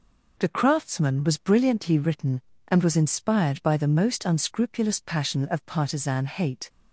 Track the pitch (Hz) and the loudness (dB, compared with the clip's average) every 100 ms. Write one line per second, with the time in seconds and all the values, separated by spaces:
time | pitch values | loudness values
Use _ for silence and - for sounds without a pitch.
0 | _ _ _ _ 180 - - 311 - - | _ _ _ _ -4 2 2 2 -2 -2
1 | 143 135 151 151 - 214 262 220 170 156 | 0 0 -2 -2 2 4 4 0 0 0
2 | 151 156 139 127 _ - _ 180 175 160 | 0 -2 -2 -4 _ -20 _ 2 4 2
3 | 151 - - 220 151 139 160 151 147 151 | 0 0 0 0 0 0 0 2 2 2
4 | 220 - 185 160 - - 240 - 214 - | 2 -2 -2 -2 -2 -4 -4 -2 -2 -4
5 | - 165 139 139 139 160 - 160 143 151 | -4 -4 -2 -4 -2 -4 -4 -4 -2 -4
6 | 139 131 135 - 160 123 - _ _ | -4 -4 -4 -4 -6 -6 -16 _ _